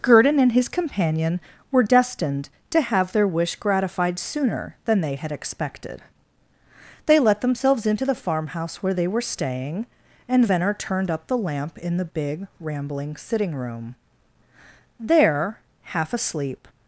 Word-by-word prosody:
Gurdon 265 +4 +8
and 250 -3 +5
his 250 0 +4
companion 175 - -1 0.3
were 255 -2 +6
destined 205 - +2 0.2
to 325 -1 +5
have 190 -8 +1
their 210 0 +3
wish 170 -2 -1
gratified 190 -3 0
sooner 265 +6 -2
than 220 -4 +3
they 145 -4 -2
had 155 +3 -7
expected. 150 - -7 1.0
They 310 0 +8
let 215 -7 +4
themselves 255 -1 +2
into 215 +4 +1
the 270 0 +1
farmhouse 165 -3 -5
where 190 0 0
they 175 -1 0
were 215 +6 0
staying, 150 - -4 0.4
and 250 -1 +5
Venner 195 -1 +2
turned 190 -3 -2
up 160 0 -5
the 255 - +1
lamp 150 -6 -4
in 175 0 -3
the 185 - -1
big 160 +3 -5
rambling 145 -1 -6
sitting 210 -5 -2
room. 120 -2 -8 1.0
There, 215 - +3 0.2
half 160 +2 -4
asleep 145 - -3
185 Hz, 145 wpm, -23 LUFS, 155-235 Hz, 1.0 s, Gurdon